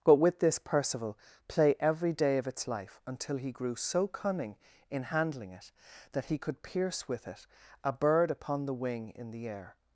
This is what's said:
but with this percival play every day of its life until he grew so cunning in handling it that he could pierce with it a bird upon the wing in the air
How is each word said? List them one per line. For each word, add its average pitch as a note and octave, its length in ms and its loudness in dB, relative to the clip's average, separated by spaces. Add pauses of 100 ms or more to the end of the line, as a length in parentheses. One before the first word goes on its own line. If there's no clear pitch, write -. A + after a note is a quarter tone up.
but D3+ 120 10
with E3+ 240 4
this D#3+ 180 4
percival A#2 600 -2 (300)
play D3+ 320 4
every D#3+ 340 2
day C#3 240 2
of B2+ 100 -2
its - 200 -8
life G#2+ 380 -8
until C3 320 -6
he C3 140 -6
grew B2 240 -4
so F3+ 320 -2
cunning F3+ 500 -4 (320)
in C#3 140 -4
handling C#3+ 480 -2
it F#2 200 -20 (420)
that C3+ 120 -4
he D#3 120 -4
could - 260 -8
pierce - 440 -4
with B2 200 -6
it - 180 -14 (380)
a C#3 100 0
bird D#3+ 380 4
upon C#3+ 340 -4
the C3+ 80 -4
wing A#2+ 420 -6
in A#2 160 -10
the A#2 160 -10
air G2 280 -12 (200)